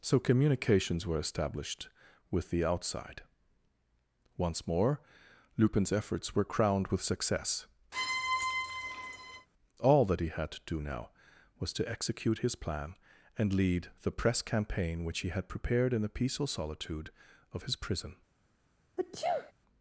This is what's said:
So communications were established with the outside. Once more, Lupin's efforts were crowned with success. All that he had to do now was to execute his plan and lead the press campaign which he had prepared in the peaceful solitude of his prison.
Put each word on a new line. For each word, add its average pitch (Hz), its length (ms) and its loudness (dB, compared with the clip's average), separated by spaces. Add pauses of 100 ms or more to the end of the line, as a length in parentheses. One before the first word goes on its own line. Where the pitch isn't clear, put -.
So - 180 4
communications 120 840 4
were 82 140 0
established - 680 -4 (420)
with 87 200 0
the 85 140 2
outside. - 600 -4 (1120)
Once 85 280 -2
more, 104 360 2 (560)
Lupin's 107 340 4
efforts 101 420 -2
were 101 120 2
crowned 98 420 2
with 92 140 0
success. - 640 -2 (2250)
All 139 260 8
that 90 140 2
he 82 80 0
had 78 240 -4
to - 140 -12
do 78 160 -4
now 65 280 -6 (480)
was - 160 -4
to - 140 -2
execute - 520 -2
his 123 140 0
plan 76 420 -6 (420)
and 104 160 2
lead 92 360 4 (120)
the 95 100 0
press - 300 0
campaign 85 640 -2
which 82 160 -4
he 90 100 -4
had 90 180 -4
prepared 123 460 0
in 110 80 0
the 107 80 -2
peaceful 131 360 -2
solitude 78 640 -6 (420)
of - 120 -8
his - 140 -4
prison. - 400 -4 (1600)